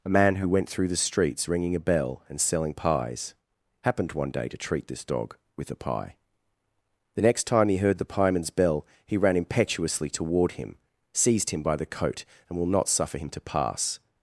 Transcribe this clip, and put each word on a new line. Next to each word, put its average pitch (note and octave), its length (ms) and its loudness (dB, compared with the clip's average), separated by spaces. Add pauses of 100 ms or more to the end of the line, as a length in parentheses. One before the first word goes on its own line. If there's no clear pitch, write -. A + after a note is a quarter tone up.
A F#2+ 60 -6
man G2 280 6
who F#2+ 120 -2
went F#2 180 2
through F#2 200 -2
the F2+ 80 -2
streets - 520 0
ringing F2 280 0
a E2+ 40 -2
bell D2+ 480 0
and D2+ 140 -8
selling D#2+ 320 0
pies, A#1+ 640 -2 (480)
happened F#2+ 300 -2
one C#2+ 180 -4
day B1+ 160 -4
to - 100 -10
treat - 300 -4
this - 180 -10
dog A1+ 320 -6 (180)
with C#2+ 140 -10
a B1+ 60 -8
pie. G#1+ 400 -6 (1000)
The F#2+ 60 0
next A#2 240 4
time G#2+ 240 4
he F#2+ 80 2
heard G2 220 2
the F#2+ 60 -2
pieman's F#2 440 2
bell E2 380 2 (180)
he G#2+ 120 -2
ran F#2 200 4
impetuously E2+ 720 -2
toward F2 440 0
him, G#1 240 -12 (360)
seized A#2 380 2
him E2 100 -4
by D#2 140 0
the D2+ 100 -4
coat, - 400 -4 (240)
and F2 80 -6
will F2 80 -2
not F#2 240 2
suffer - 300 -2
him D#2 140 -8
to - 100 -12
pass. - 580 -4 (240)